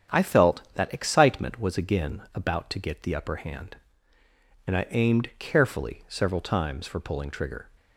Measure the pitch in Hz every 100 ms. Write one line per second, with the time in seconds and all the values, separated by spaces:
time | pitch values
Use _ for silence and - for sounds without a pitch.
0 | _ - 190 - 87 - - - - -
1 | - - 143 - - - 98 92 90 98
2 | 73 80 - - 90 82 - 98 90 76
3 | - 73 - 76 82 69 92 - _ _
4 | _ _ _ _ _ _ - 92 - 120
5 | 117 117 117 - - 156 131 - 58 -
6 | - - 95 90 - 101 78 69 - 85
7 | - 73 71 - 71 - - _ _